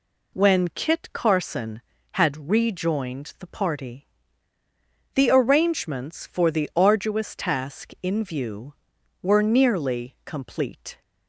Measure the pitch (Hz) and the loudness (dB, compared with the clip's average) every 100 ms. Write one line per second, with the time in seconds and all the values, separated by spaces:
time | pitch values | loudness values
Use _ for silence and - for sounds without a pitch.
0 | _ _ _ 175 196 185 180 - - 330 | _ _ _ 2 4 4 0 -2 -2 -2
1 | - - 226 185 - 135 113 110 _ _ | -2 -2 2 2 0 -8 -8 -10 _ _
2 | _ - 160 151 143 220 233 185 165 147 | _ 0 0 0 -2 0 0 -2 -2 -2
3 | 127 131 147 - - - 185 147 127 127 | -4 -8 -12 -14 -16 -4 -4 -2 -8 -12
4 | _ _ _ _ _ _ _ _ _ _ | _ _ _ _ _ _ _ _ _ _
5 | _ - 277 262 233 285 339 320 - 131 | _ 0 4 4 4 4 2 -2 -4 -6
6 | 139 - - - 170 156 151 - 190 214 | -6 -12 -10 0 2 2 -2 2 4 4
7 | 220 208 214 - 185 135 131 - - - | 0 -4 -6 -6 -2 -2 -4 -10 -20 -6
8 | 180 208 208 156 120 104 131 _ _ _ | -4 -2 -2 -4 -4 -6 -12 _ _ _
9 | _ _ 180 208 214 240 262 196 139 120 | _ _ 2 4 4 4 4 2 0 -2
10 | 123 _ - 147 127 - 135 - - - | -6 _ -8 -8 -6 -4 -4 -6 -18 -18
11 | _ _ | _ _